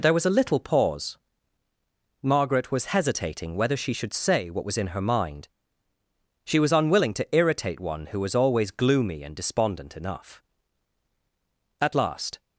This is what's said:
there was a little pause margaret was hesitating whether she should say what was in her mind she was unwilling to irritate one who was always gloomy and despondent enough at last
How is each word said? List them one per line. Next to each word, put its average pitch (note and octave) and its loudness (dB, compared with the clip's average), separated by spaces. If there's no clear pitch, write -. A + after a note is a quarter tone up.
there D#3+ 6
was E3 2
a F#3+ 4
little E3 2
pause F2+ 0
margaret C3+ 2
was B2+ -2
hesitating F2 -2
whether A#2 0
she - -4
should - -6
say A#2 0
what F2 -4
was G2 -2
in G2+ 0
her G2 -2
mind F#2+ -2
she - 0
was D3+ 4
unwilling D#3 4
to - -4
irritate D3+ 0
one D#2 -6
who G#2 -4
was G2 -2
always A#2+ 2
gloomy B2 0
and D2+ -12
despondent F2 -2
enough - -10
at D3 0
last G#2 -2